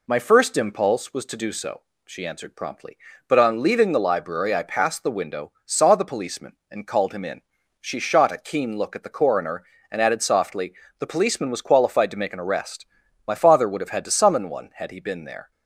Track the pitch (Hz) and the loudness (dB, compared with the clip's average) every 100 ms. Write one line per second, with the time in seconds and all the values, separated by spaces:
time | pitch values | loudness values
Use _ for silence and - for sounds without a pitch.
0 | - 120 - 226 254 147 107 - 101 120 | 0 -2 6 6 6 -2 -2 0 2 2
1 | - 135 - 113 110 92 - - _ _ | -2 -10 -8 -6 -6 -6 -10 -12 _ _
2 | _ - 87 78 76 - 80 - - - | _ -10 -10 -10 -16 -10 -12 -10 -18 -20
3 | - - _ 123 117 113 151 240 208 139 | -20 -20 _ 6 6 4 0 2 2 2
4 | 95 87 82 82 101 95 - - 165 - | 2 0 -2 -4 -2 -2 -2 -2 -2 -2
5 | 156 104 82 78 76 _ - - 156 202 | -6 -4 -6 -8 -12 _ -8 2 4 4
6 | 190 117 90 - 67 _ _ 104 101 113 | 2 -6 -8 -10 -16 _ _ -16 -4 -2
7 | 95 104 87 62 _ _ _ _ - 127 | -2 -4 -10 -12 _ _ _ _ -10 -8
8 | - 165 135 90 - 156 123 107 92 - | 2 4 4 0 -6 -4 -4 -4 -6 -6
9 | - - 143 104 82 87 _ _ _ 110 | -14 0 2 2 -2 -10 _ _ _ 0
10 | 113 113 - 101 87 101 90 - - _ | 0 0 2 2 0 -6 -8 -10 -20 _
11 | - 160 226 - 139 120 - 139 123 120 | -8 -2 -2 -2 -6 -6 4 4 4 2
12 | 104 101 98 92 90 92 - - - _ | 0 -2 -8 -6 -4 -4 -4 -18 -20 _
13 | _ _ - - 170 151 110 98 90 104 | _ _ -8 4 6 6 4 -2 -4 -6
14 | 85 - 208 143 92 69 62 - 85 92 | -4 2 4 2 -4 -10 -12 -12 -12 -8
15 | 101 90 71 50 - _ | -10 -10 -10 -16 -18 _